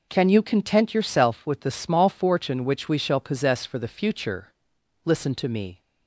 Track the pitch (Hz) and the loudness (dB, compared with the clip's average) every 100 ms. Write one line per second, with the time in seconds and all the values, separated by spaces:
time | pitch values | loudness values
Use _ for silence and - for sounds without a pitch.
0 | _ - 185 208 214 214 - 214 220 220 | _ 2 6 4 4 -2 2 0 2 -2
1 | - 151 120 113 - 139 135 - - 170 | 0 2 2 2 -6 -4 -6 -6 -2 2
2 | 190 - 185 175 - 127 127 139 - 151 | 2 2 0 0 -2 -4 -2 -4 -2 -2
3 | - 135 - 135 135 123 - 123 113 - | 0 -2 -2 -2 0 0 -4 -8 -8 -4
4 | 208 - - 92 - _ _ _ _ _ | -4 -4 -6 -8 -12 _ _ _ _ _
5 | 165 160 143 127 131 110 95 92 _ _ | -2 -2 -2 -4 -4 -6 -8 -12 _ _